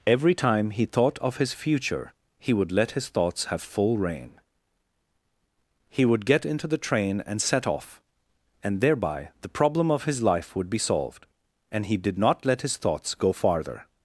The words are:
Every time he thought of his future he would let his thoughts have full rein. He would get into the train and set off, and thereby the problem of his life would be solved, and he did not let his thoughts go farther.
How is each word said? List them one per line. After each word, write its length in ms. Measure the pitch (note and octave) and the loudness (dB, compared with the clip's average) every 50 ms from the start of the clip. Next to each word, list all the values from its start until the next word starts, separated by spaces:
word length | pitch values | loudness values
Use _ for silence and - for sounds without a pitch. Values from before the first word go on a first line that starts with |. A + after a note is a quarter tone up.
| _ | _
Every 260 | G#2+ A#2 B2+ D3 E3+ F3+ | 4 2 4 4 2 2
time 380 | - - B2 A2 G#2+ G#2+ G#2+ | 4 2 2 2 2 0 -2
he 140 | G2+ G#2+ A2+ | 0 -2 -2
thought 340 | - - A#2+ A#2+ B2+ - - | 0 2 2 2 2 0 -2
of 180 | - B2+ B2 | -4 -4 -2
his 160 | - C#3 B2+ - | -2 -4 -4 -4
future 600 | - - D#3 D3+ C3+ - - - C2+ - - _ _ _ _ _ _ | -6 -2 -2 -2 -2 -2 -4 -6 -6 -8 -12 _ _ _ _ _ _
he 140 | - - A#2 | -2 0 0
would 180 | G2+ G2 E2 | 0 0 2
let 200 | F#2 G2 A2+ - | 2 0 0 0
his 160 | - C#3 - - | -2 -8 -8 -4
thoughts 360 | - G#2+ E2+ F2 - - - | -2 0 0 0 -2 -4 -6
have 160 | - - E2+ | -6 -6 -8
full 360 | - - - G#2+ G2+ A2 A#2 | -8 -6 -2 0 0 2 2
rein. 420 | G#2+ F#2+ F2 E2 C2+ B1 B1 - _ _ _ _ _ _ _ _ _ _ _ _ _ _ _ _ _ _ _ _ _ _ _ _ _ _ _ _ _ _ _ | 0 -2 -4 -4 -8 -12 -16 -20 _ _ _ _ _ _ _ _ _ _ _ _ _ _ _ _ _ _ _ _ _ _ _ _ _ _ _ _ _ _ _
He 160 | - - C3 | 0 2 4
would 200 | A#2 A#2 A2 G2+ | 4 4 2 4
get 220 | A2 C#3 D#3 - | 2 2 2 2
into 200 | D3 D3+ D3+ - | -2 -4 -4 -2
the 120 | D#3 D#3 D3 | -4 -4 -4
train 440 | - - C3+ A2 G2+ G2 G2 G2+ - | -2 -2 0 0 0 0 -2 -4 -4
and 160 | - G#2 G#2+ | -4 -4 -4
set 240 | - - - C3 - | 0 0 0 0 0
off, 340 | - D2+ C#2+ - - - _ _ _ _ _ _ _ _ _ _ _ _ _ - | 0 -2 -2 -6 -14 -20 _ _ _ _ _ _ _ _ _ _ _ _ _ -4
and 160 | G#2 G2+ F#2+ | -4 0 2
thereby 500 | A#2 D3 D#3 B2 G2 D#2+ D2+ C#2+ D2 - _ _ | 2 2 2 2 0 -4 -4 -6 -10 -12 _ _
the 60 | - G2 | -14 -10
problem 420 | _ - D3 D3 D3 E3 E3 E3 | _ 2 2 2 4 2 2 2
of 140 | D3+ C#3 - | 2 0 0
his 180 | D#3 C#3+ B2+ | -4 -2 2
life 340 | A2+ G#2 F2 E2+ E2+ - - | 4 4 4 2 0 -4 -6
would 140 | F#2+ F#2 F2+ | -6 -4 -2
be 80 | A2+ | -4
solved, 500 | A2 - - G2+ D2+ C#2 G#1+ - - - _ _ _ _ _ _ _ _ _ | -4 0 0 0 0 0 -4 -8 -16 -20 _ _ _ _ _ _ _ _ _
and 140 | - G#2+ G2+ | -6 -6 -2
he 120 | G2 A2 | 0 -2
did 220 | F#2+ F2+ G2+ F#2 | 0 0 -2 0
not 260 | F#2+ G#2 B2 D#3+ - - | 2 2 2 2 2 0
let 180 | C3+ B2+ - | 0 0 0
his 140 | - C#3 - | -2 -6 -6
thoughts 400 | - - F2 D#2 D2+ - - - | -2 -2 -2 -2 -2 -6 -10 -4
go 160 | _ G#2+ F#2+ | _ 0 0
farther. 540 | F2+ - - G2 F2 D#2+ D2 C#2 A#1 G#1+ - _ _ _ | 2 2 2 2 2 0 -2 -6 -12 -12 -16 _ _ _